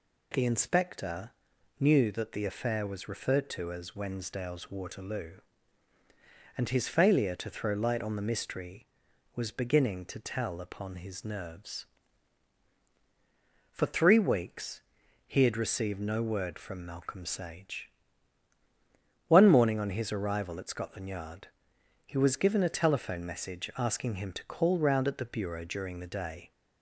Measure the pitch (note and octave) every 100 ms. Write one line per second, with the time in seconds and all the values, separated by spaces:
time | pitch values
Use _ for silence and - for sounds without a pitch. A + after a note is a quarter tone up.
0 | _ _ _ - B2 A2+ - F3+ F3+ -
1 | F2+ F2 A#2 _ _ _ _ _ C#3 D3+
2 | A2+ G2+ A2 G#2 G2+ - A#2+ A2 G#2 G2
3 | - F#2+ - C#3 C#3 - F2 F2 F2 G2+
4 | G2+ F#2+ F2+ G2 F2+ F2 - G2 F#2 -
5 | F#2+ G#2+ E2 F2+ _ _ _ _ _ _
6 | _ _ _ - - - A#2+ B2+ - -
7 | F#3+ E3 G2 F2+ G#2+ - A2 G#2 A#2 A#2+
8 | A2 G#2 G#2 A#2 - - F2+ G2 _ _
9 | _ _ _ - A2+ - B2 D3+ B2 F#2
10 | F2 A2+ - - A2+ F2 F2+ - F#2+ F2+
11 | F#2 F2+ A2 G#2 F2 E2+ - - - _
12 | _ _ _ _ _ _ _ _ _ _
13 | _ _ _ _ _ _ _ - D3 -
14 | E3+ A3 E3+ G2+ F2 - - - _ _
15 | _ _ _ C#3 B2+ A2 A2 - A2 G2
16 | G#2 A2 A2+ G#2+ F2+ E2 - F#2 F2 E2+
17 | - F#2 F2 - F2 E2 - - - _
18 | _ _ _ _ _ _ _ _ _ _
19 | _ _ _ E3 G#3 C#3 A2+ A2 G#2 G2
20 | A2 G2+ G2+ G#2 F#2 E2+ - - G2 -
21 | F#2+ F#2 D#2+ E2+ - _ _ _ _ _
22 | _ C3+ C3+ B2+ G3 G#3 F3 - D#3+ C#3+
23 | - F2 F2 E2+ - F2 - - A#2+ -
24 | B2 G2 G2+ - - - E3+ F3+ D3+ C#3
25 | C3 C3+ A#2+ A2+ F2+ E2+ E2+ G2+ F#2+ F2+
26 | F2 G2+ E2+ D#2+ - _ _ _